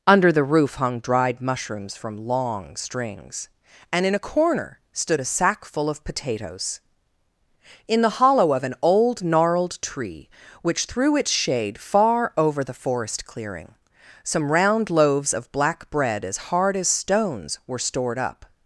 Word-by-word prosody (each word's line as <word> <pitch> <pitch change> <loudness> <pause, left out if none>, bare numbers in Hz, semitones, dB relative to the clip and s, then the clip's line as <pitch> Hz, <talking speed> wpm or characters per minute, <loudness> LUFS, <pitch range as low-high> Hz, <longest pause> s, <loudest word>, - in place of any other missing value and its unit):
Under 190 -2 +9
the 150 -3 +3
roof 145 -1 +3
hung 125 -3 -2
dried 125 +1 0
mushrooms 110 -6 -5
from 110 -1 -11
long 120 -5 -3
strings 115 -6 -8 0.4
and 175 +2 +2
in 190 +1 +2
a - - +3
corner 310 - -1
stood 160 -4 0
a 130 - -6
sack 185 +10 +1
full 150 0 -4
of 150 0 -6
potatoes. 105 -4 -6 1.1
In 225 +1 +3
the 225 +2 +1
hollow 260 - +6
of 130 - -1
an 130 -1 -4
old 215 +6 +4
gnarled 170 +1 +2
tree 105 - -8 0.3
which 170 -1 0
threw 290 +4 +1
its 260 - +1
shade 110 -3 0
far 230 +3 +2
over 155 -3 +2
the 130 -1 -10
forest 120 -5 -4
clearing, 100 -8 -12 0.5
some 150 -3 -1
round 200 +4 +3
loaves 145 -3 +4
of 115 - -7
black 145 +4 -1
bread 130 -10 -1
as 95 +3 -6
hard 190 +3 +1
as 180 -2 +1
stones 190 - 0
were 125 -1 -7
stored 125 -1 -2
up. 125 - -5
145 Hz, 160 wpm, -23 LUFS, 125-190 Hz, 1.1 s, Under